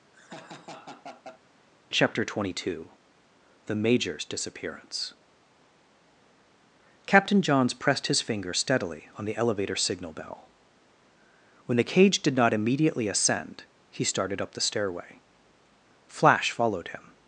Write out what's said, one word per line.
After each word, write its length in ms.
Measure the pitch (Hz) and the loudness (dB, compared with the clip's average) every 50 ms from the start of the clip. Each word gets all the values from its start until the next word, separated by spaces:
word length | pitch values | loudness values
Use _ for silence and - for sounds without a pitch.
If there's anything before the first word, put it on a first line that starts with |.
| _ _ _ - - - - 127 - - 139 - - - 143 127 - 156 135 - _ 143 127 - _ 131 - _ _ _ _ _ _ _ _ _ _ _ - | _ _ _ -20 -20 -20 -18 -18 -16 -18 -18 -18 -16 -18 -18 -18 -18 -20 -20 -18 _ -18 -18 -16 _ -20 -20 _ _ _ _ _ _ _ _ _ _ _ 2
CHAPTER 300 | - 143 120 - - 107 | 2 2 2 2 -2 -4
twenty 420 | - - 110 101 95 90 - - | -4 -4 -4 -4 -4 -6 -4 -6
two 220 | 98 85 80 82 - - _ _ _ _ _ _ _ _ _ _ _ _ _ _ | -6 -6 -6 -10 -16 -20 _ _ _ _ _ _ _ _ _ _ _ _ _ _
THE 80 | - 107 | -6 -4
MAJOR'S 500 | 107 104 113 123 117 - 92 76 - - | 0 2 4 2 2 2 -2 -6 -8 -10
DISAPPEARANCE 880 | - - - - - - - - 82 73 - - _ - - - - - _ _ _ _ _ _ _ _ _ _ _ _ _ _ _ _ _ _ _ _ _ _ _ _ _ _ _ _ _ _ _ _ _ _ _ _ _ _ | -10 -8 -8 -8 -10 -10 -10 -10 -10 -10 -12 -16 _ -10 -10 -10 -10 -12 _ _ _ _ _ _ _ _ _ _ _ _ _ _ _ _ _ _ _ _ _ _ _ _ _ _ _ _ _ _ _ _ _ _ _ _ _ _
Captain 380 | - - 196 196 - 202 196 | 6 6 6 6 6 2 4
Johns 320 | 165 - 143 135 127 - - | 4 4 4 4 4 2 -2
pressed 320 | - - 143 135 - - | 0 0 0 0 0 0
his 160 | - 143 - | -2 -2 -2
finger 320 | - - 117 104 92 90 85 | -2 -2 -6 -6 -6 -4 -4
steadily 560 | - - - 131 123 104 85 78 78 - - - | -4 0 2 0 0 0 -4 -8 -12 -14 -18 -12
on 80 | - 107 | -8 -6
the 100 | 104 107 | -6 -2
elevator 400 | 107 117 120 107 98 98 95 95 | 0 0 0 0 0 -2 -4 -2
signal 380 | - - - 104 87 90 82 | -4 -2 -4 -4 -6 -8 -12
bell. 400 | 80 85 73 - - - - - _ _ _ _ _ _ _ _ _ _ _ _ _ _ _ _ _ _ _ _ _ _ _ | -12 -12 -14 -14 -14 -16 -18 -20 _ _ _ _ _ _ _ _ _ _ _ _ _ _ _ _ _ _ _ _ _ _ _
When 140 | - 123 120 | 0 0 0
the 120 | 117 - | 0 2
cage 300 | - 185 190 202 185 - | 6 6 6 6 4 2
did 160 | - 151 135 | 0 0 2
not 160 | 127 120 117 113 | 4 4 4 4
immediately 540 | 107 107 117 135 139 156 156 - 135 113 | 2 0 0 2 2 2 0 0 0 -4
ascend, 560 | 101 92 - - - 117 90 - - - - - _ _ _ _ _ | -2 -2 0 0 0 0 -2 -4 -10 -16 -20 -20 _ _ _ _ _
he 160 | - - 123 | -8 -4 -4
started 340 | - - 113 98 95 98 90 | -2 -2 -2 -2 -2 -2 -6
up 140 | 95 - - | -6 -8 -6
the 80 | 117 | -4
stairway. 600 | - - - 110 104 98 87 87 - - - - _ _ _ _ _ _ _ _ _ _ _ _ _ _ _ _ _ | -4 -2 -2 -2 -4 -2 -4 -8 -12 -14 -20 -20 _ _ _ _ _ _ _ _ _ _ _ _ _ _ _ _ _
Flash 440 | _ - - 160 151 127 - - - | _ -2 6 6 6 6 6 2 -4
followed 380 | - - 117 117 101 87 82 - | -2 0 0 0 0 -4 -8 -10
him. 260 | - - - - - _ _ | -14 -14 -16 -20 -20 _ _